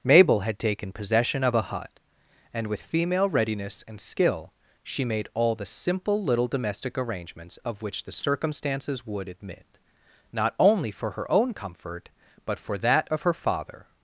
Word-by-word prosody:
Mabel 175 - +9
had 110 +1 -4
taken 105 -3 -3
possession 115 +6 +1
of 125 -2 +2
a 115 - +4
hut; - - -9 0.5
and 115 -2 -4
with 105 -1 -5
female 180 +4 +1
readiness 110 - -1
and 110 -2 -14
skill - - +2 0.3
she 135 - -3
made 110 -3 -3
all 115 0 +1
the 105 -2 -8
simple 190 - +2
little 125 -4 +1
domestic 120 0 -4
arrangements 90 -8 -6
of 110 -3 -6
which 105 -1 -5
the - - -13
circumstances 140 -3 +2
would 100 -3 -6
admit, 90 0 -13 0.7
not - - -1
only 195 - +5
for 110 0 -6
her - - -7
own 235 +4 +3
comfort, 85 - -11 0.4
but - - -3
for 100 - -6
that 125 +8 +3
of 155 -1 -2
her 175 -1 +3
father. - - -5
115 Hz, 165 wpm, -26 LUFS, 105-150 Hz, 0.7 s, Mabel